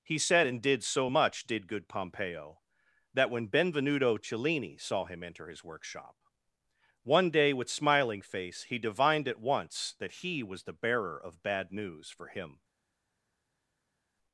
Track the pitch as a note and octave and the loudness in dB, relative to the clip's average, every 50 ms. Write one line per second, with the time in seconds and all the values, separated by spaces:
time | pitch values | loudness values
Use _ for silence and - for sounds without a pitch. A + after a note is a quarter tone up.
0 | _ - D#3+ D3 - - F#3 E3+ E3 B2+ B2 A#2+ G#2+ C#3 C3+ A#2+ - - - C#3+ | _ -2 -2 0 2 4 6 6 6 4 0 0 2 2 2 2 0 -2 0 0
1 | C3 B2+ B2+ D#3 C3+ G#2+ - - - - A#2 G#2+ G2 E2+ A2 G2+ F2+ _ - G#2 | 0 4 4 4 4 4 2 -4 -6 -4 -4 -4 -4 -6 -8 -8 -8 _ -6 -6
2 | F#2+ F2 - - G2+ F2+ E2+ D#2+ D2 D2+ D#2+ _ _ _ _ _ _ _ _ _ | -6 -6 -6 -6 -6 -6 -6 -8 -12 -14 -18 _ _ _ _ _ _ _ _ _
3 | _ _ _ C3 C3 G#2+ A#2+ A#2 A#2 G2+ - C#3+ F3 F#3 D#3 D3 C3 C#3+ D3 C#3 | _ _ _ 0 0 2 0 -4 -4 2 2 2 2 2 0 0 0 0 2 4
4 | C3 B2 A2 G#2 - - A#2+ A2 B2 D#3 E3 D3 A2+ D#2 - - - - A#2 G2 | 4 2 2 0 -2 -6 -6 -2 -2 -2 -2 -2 -4 -8 -12 -14 -6 -2 -2 -2
5 | F2 F2 F2+ E2+ F2 E2+ F2 - E2 E2+ D#2+ - - E2+ D#2 D2+ - - - C#2+ | -2 -4 -8 -10 -10 -12 -12 -14 -14 -14 -14 -14 -14 -16 -16 -14 -14 -14 -14 -14
6 | C2+ B1 _ _ _ _ _ _ _ _ _ _ _ _ _ _ _ _ _ _ | -16 -18 _ _ _ _ _ _ _ _ _ _ _ _ _ _ _ _ _ _
7 | _ A#2 D3 F3+ F#3 F3 D3 D#3+ D3 C#3+ C#3 B2+ A#2+ - - - D3+ D3 D3 C#3+ | _ 4 6 6 6 6 4 6 6 6 4 2 -4 -6 -4 2 4 6 6 6
8 | C3+ A#2 G#2+ G2 F#2 - - G2 F#2 F2+ E2+ - - - B2+ A#2 A2 A2 G2+ G#2+ | 4 2 -2 -6 -8 -8 -6 -6 -6 -6 -10 -14 -10 -8 -6 -4 -4 -4 2 4
9 | C3+ D3+ D#3 D3+ C#3 B2+ A2 A2 A2 B2+ C#3 A2+ E2+ D#2 - - - - - _ | 4 4 4 2 0 -4 -6 -4 -2 -2 -2 -2 -2 -6 -8 -8 -8 -8 -8 _
10 | G#2 F#2 - - - F3+ F3 C#3+ A#2 F#2 F#2+ F#2 - - E2+ _ - A2+ A#2+ A#2+ | -10 -10 -10 -10 -8 -8 -6 -6 -8 -8 -10 -12 -12 -14 -10 _ -2 -2 0 0
11 | G2+ F2 D#2 - - F2+ E2+ E2+ _ G#2 G2+ F#2+ F#2 F2 F#2+ G#2 G#2+ F#2+ E2 D2+ | -2 -4 -8 -10 -12 -16 -16 _ _ -4 -2 -2 -4 -6 -8 -8 -8 -8 -10 -12
12 | D2 - - _ F2+ - - G#2 F2 D2+ C#2+ _ _ _ _ _ _ _ _ _ | -16 -18 -16 _ -18 -12 -10 -10 -10 -10 -14 _ _ _ _ _ _ _ _ _
13 | _ _ _ _ _ _ _ _ _ _ _ _ _ _ _ _ _ _ _ _ | _ _ _ _ _ _ _ _ _ _ _ _ _ _ _ _ _ _ _ _
14 | _ _ _ _ _ _ | _ _ _ _ _ _